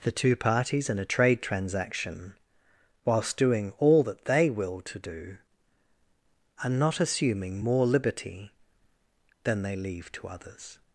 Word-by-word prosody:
The 120 - 0
two 125 +1 +2
parties 125 +5 0
in 105 - -1
a 95 - -4
trade 125 +2 +3
transaction, 95 -1 -5 0.7
whilst 115 -2 0
doing 115 -7 +1
all 150 0 +7
that - - -10
they 165 +1 +4
will 95 -7 -5
to - - -11
do, 85 +3 -13 1.2
are - - -2
not 150 +7 +1
assuming 105 - -1
more 125 +1 +2
liberty 115 -6 -2 0.9
than 110 -4 -1
they 100 0 -5
leave 95 -2 -9
to - - -11
others. - - -16
110 Hz, 135 wpm, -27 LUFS, 95-130 Hz, 1.2 s, all